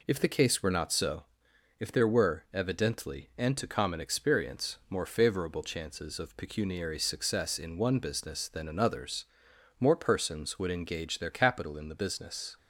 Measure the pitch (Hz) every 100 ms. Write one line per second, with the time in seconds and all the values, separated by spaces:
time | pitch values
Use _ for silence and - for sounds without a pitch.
0 | - 143 - - 127 - 95 90 80 -
1 | 80 76 - _ _ _ _ _ 110 135
2 | 113 117 95 78 _ 92 90 90 107 117
3 | - 69 - - 123 139 - - 101 82
4 | 80 - 143 131 65 - - - _ 95
5 | 85 - 117 95 82 78 - 85 78 -
6 | 82 - 80 - - - 98 90 82 78
7 | - - - 104 82 - 82 82 120 131
8 | 76 71 78 71 - - 78 80 117 64
9 | 64 - - _ _ - - _ 127 165
10 | - 98 - 78 78 - 92 87 85 85
11 | 82 - 85 - 127 123 80 76 78 78
12 | 95 - 85 - - -